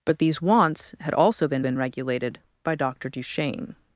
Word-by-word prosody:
But 160 -1 +1
these 160 0 +2
wants 180 -4 +3
had 145 -1 -4
also 210 -6 +4
been 135 -1 -1
been 130 0 -1
regulated 125 -2 -3 0.2
by 165 -1 0
Doctor 130 -2 -3
Duchesne. 130 -1 -5
140 Hz, 165 wpm, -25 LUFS, 130-160 Hz, 0.2 s, also